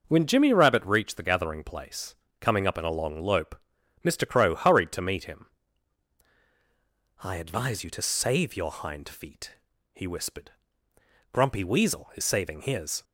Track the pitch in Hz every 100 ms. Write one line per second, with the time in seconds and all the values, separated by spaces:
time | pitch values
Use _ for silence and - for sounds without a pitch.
0 | _ 160 151 254 294 214 147 117 92 107
1 | - - 85 90 82 78 - 78 67 -
2 | - _ _ _ - 104 95 - 82 80
3 | 78 78 92 95 78 - _ _ _ _
4 | 170 - - 127 98 80 185 151 85 -
5 | 90 92 - 92 - _ _ _ _ _
6 | _ _ _ _ _ _ _ _ _ _
7 | _ _ 95 87 82 104 127 104 82 -
8 | - - 117 143 160 - 80 - 82 73
9 | - - 78 - - - _ _ _ -
10 | 92 85 - - - _ _ _ _ _
11 | _ _ _ - 135 104 90 143 220 -
12 | - - - 104 87 78 135 120 78 -
13 | _